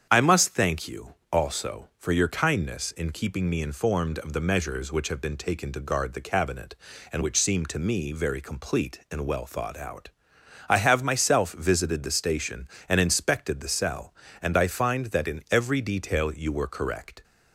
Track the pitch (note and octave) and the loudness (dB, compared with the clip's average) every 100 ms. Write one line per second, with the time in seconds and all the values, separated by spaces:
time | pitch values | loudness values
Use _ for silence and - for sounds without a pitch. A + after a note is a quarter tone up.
0 | _ A2+ D3 F3+ - - F#2+ D#2+ - A1 | _ 6 8 6 4 2 0 0 -8 -12
1 | - - _ E2 D2 - A#1+ A1 - _ | -14 -20 _ 2 2 -2 -6 -10 -16 _
2 | - F2 F2 - D#3+ B2+ C#2+ A#1+ - - | 0 2 2 2 2 2 -2 -6 -8 -4
3 | E2 D#2 G#2+ F#2+ F2+ E2 D2 D2 A#2 F#2+ | -6 -2 -4 0 0 0 -4 -2 0 2
4 | E2 D#2 D#2 D2+ E2+ F#2+ D2 C2 C2+ D#2+ | 0 -4 -4 -2 0 0 -2 -6 -4 -4
5 | D2+ D2+ D2+ C#2+ - E2 C#2+ C#2 C#2 C#2+ | -4 -6 -6 -6 -4 -4 -6 -8 -4 -2
6 | C2+ B1+ - G2 D2 C2 - - - - | -2 -6 -2 -2 0 -6 -12 -18 -20 -20
7 | - D#2+ D#2 - - F#2+ D#2+ D#2 F#2 A2 | -6 -2 0 0 2 0 0 -2 -2 0
8 | D2 D#2 D#2 C2+ - C#2+ - C3 C#2 - | -2 -2 -2 -4 -8 -10 -2 0 0 -8
9 | _ D2+ C#2 C2+ A#1 - A1+ - C2 B1 | _ -6 -2 -4 -4 -6 -6 -8 -12 -12
10 | - _ _ _ - - - G#2 B2+ B2 | -18 _ _ _ -20 -20 2 4 6 6
11 | C3+ B2+ - C3+ F#2 - E2 F2 E2+ D#2 | 4 0 4 4 4 0 2 2 2 -2
12 | C#2+ - F2 D#2 - A#1 - - - F#2 | -2 -2 0 0 -2 -8 -14 -18 0 4
13 | F2 - - D2 - C#2+ D2+ - F2+ C2+ | 4 2 0 0 -2 -6 -4 -2 -2 -4
14 | - _ - - E2+ F2 F2+ - B2 B2+ | -12 _ -20 -6 0 2 2 2 0 0
15 | A#2+ E2+ D#2 D2+ - A2+ A#2+ C#3 G#2+ G2 | -2 -2 -2 -8 2 2 2 -2 0 -4
16 | - D#2 D#2 D2 D#2 C#2+ C2+ - C2 G#1+ | 0 0 0 -2 -4 -2 -4 -4 -4 -4
17 | - - _ _ _ | -10 -20 _ _ _